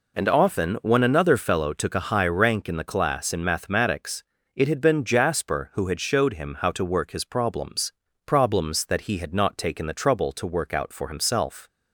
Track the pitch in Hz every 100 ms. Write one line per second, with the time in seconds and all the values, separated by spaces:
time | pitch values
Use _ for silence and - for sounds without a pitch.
0 | _ - 101 139 190 - 82 - 107 120
1 | 123 147 180 127 - 87 76 - 95 95
2 | - 104 87 85 113 107 - 82 - 101
3 | 80 69 - 87 87 82 - 101 120 76
4 | - - _ _ _ - 135 147 156 156
5 | 113 117 143 156 - 73 69 - 92 87
6 | - 139 139 90 73 73 90 - 90 90
7 | 76 87 - 123 117 76 71 - - _
8 | _ _ - 143 123 101 78 78 - 87
9 | - 95 85 92 101 - 87 - 80 -
10 | 143 113 73 - 92 85 78 76 65 -
11 | 69 78 - 113 69 - - _ _